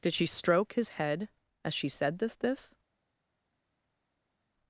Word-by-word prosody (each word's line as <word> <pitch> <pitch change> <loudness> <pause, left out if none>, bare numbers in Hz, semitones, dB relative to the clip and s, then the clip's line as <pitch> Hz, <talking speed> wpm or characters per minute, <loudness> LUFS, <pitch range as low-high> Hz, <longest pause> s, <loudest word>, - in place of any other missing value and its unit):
Did 170 -2 +2
she 170 - +3
stroke 175 +4 +4
his 235 -3 0
head 155 +7 -2 0.4
as 155 - -2
she 145 - 0
said 145 +5 0
this 225 +1 -2
this? 255 +3 -3
175 Hz, 130 wpm, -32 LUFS, 150-225 Hz, 0.4 s, stroke